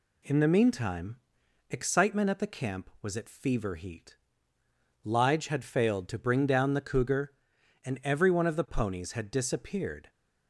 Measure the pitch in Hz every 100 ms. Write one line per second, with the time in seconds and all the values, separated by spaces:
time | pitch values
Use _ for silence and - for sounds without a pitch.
0 | _ _ - 143 151 185 247 240 110 87
1 | 92 120 _ _ _ _ _ 127 - -
2 | 202 202 196 196 208 - 113 92 - -
3 | 107 104 - - 139 123 101 80 92 82
4 | - _ _ _ _ _ _ _ _ _
5 | 107 117 127 156 - 147 117 131 113 98
6 | 92 110 123 123 139 131 135 139 139 131
7 | 123 139 143 _ _ _ _ _ 127 131
8 | 143 143 185 175 170 156 151 - 107 92
9 | 87 120 104 135 127 147 - 202 120 73
10 | - _ _ _